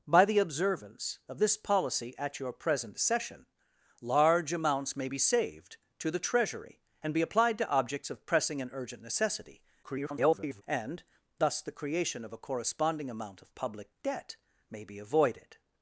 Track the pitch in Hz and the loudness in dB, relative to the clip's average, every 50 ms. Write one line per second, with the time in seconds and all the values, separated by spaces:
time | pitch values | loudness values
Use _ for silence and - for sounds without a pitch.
0 | _ - 156 175 202 202 214 202 202 170 143 143 180 196 190 143 104 98 - - | _ 8 8 8 8 8 6 2 2 2 0 0 0 0 0 -2 -6 -14 -14 -10
1 | - - - - _ - 127 135 208 208 - - - - 202 196 160 127 - - | -10 -10 -10 -10 _ -14 -2 0 2 2 2 -2 0 2 2 2 2 0 -2 -4
2 | 120 123 123 - 139 143 - - 135 127 - _ - 165 151 131 - 107 95 - | -6 -6 -8 -6 -6 -6 -4 -4 -6 -6 -8 _ 0 0 0 0 -2 -8 -4 -2
3 | - - 226 233 - - - - - _ _ _ _ _ _ _ _ _ _ _ | 0 0 0 0 -2 -6 -12 -16 -20 _ _ _ _ _ _ _ _ _ _ _
4 | 120 117 127 143 151 160 165 175 165 139 170 165 160 151 143 135 139 - - 139 | -4 2 6 6 8 8 6 4 2 -2 -4 0 2 2 2 0 -2 -4 -6 -4
5 | 131 131 127 131 - - 247 240 196 95 76 78 - - - _ _ _ _ _ | -4 -4 -2 -2 0 2 4 2 2 0 -6 -12 -18 -20 -20 _ _ _ _ _
6 | - 160 156 175 - - - 240 226 - - 101 76 67 - _ _ _ _ _ | -4 -2 -2 -2 -4 0 2 2 2 2 -2 -10 -12 -14 -18 _ _ _ _ _
7 | - 156 147 160 165 160 - 208 233 233 226 208 233 - 143 135 127 117 139 139 | -6 -2 0 0 -2 2 4 4 4 4 2 0 -2 2 2 2 2 2 -6 -8
8 | - - 135 - _ - 175 156 - - 156 139 127 123 - 135 127 117 123 101 | -6 -10 -12 -12 _ 0 2 2 2 0 -4 -6 -6 -6 -6 -8 -8 -8 -10 -14
9 | 107 117 - - 220 202 - - - 76 71 _ _ _ _ _ _ - 139 131 | -10 -8 -2 -2 -2 -2 -2 -6 -10 -14 -20 _ _ _ _ _ _ -8 -6 -4
10 | 139 147 143 143 131 151 160 190 180 143 135 - _ - 151 123 107 120 165 180 | -4 -4 0 4 4 4 4 4 -2 -8 -8 -10 _ -4 -4 -2 -2 -4 -8 -8
11 | - _ _ _ _ _ _ _ 156 147 - - - - - - 156 143 151 175 | -10 _ _ _ _ _ _ _ 0 0 0 -2 -8 -10 -10 -8 -6 -4 -2 -2
12 | 175 - - 123 113 107 117 - - - 135 123 110 - - - 156 160 160 147 | -2 -2 -4 -8 -10 -12 -12 -14 -8 -6 -4 -4 -4 -4 -2 0 0 0 0 -2
13 | 147 131 113 110 110 101 95 - - _ _ - - 123 104 104 104 _ _ _ | -6 -8 -6 -6 -8 -10 -10 -16 -20 _ _ -6 -6 -6 -6 -8 -14 _ _ _
14 | - 269 277 - - - - _ _ _ _ _ _ _ 110 107 104 - 104 101 | -6 -6 -6 -6 -8 -12 -18 _ _ _ _ _ _ _ -14 -14 -12 -12 -12 -14
15 | 104 107 131 160 147 123 107 - - _ - _ _ _ _ _ | -8 0 4 4 4 4 2 -4 -16 _ -20 _ _ _ _ _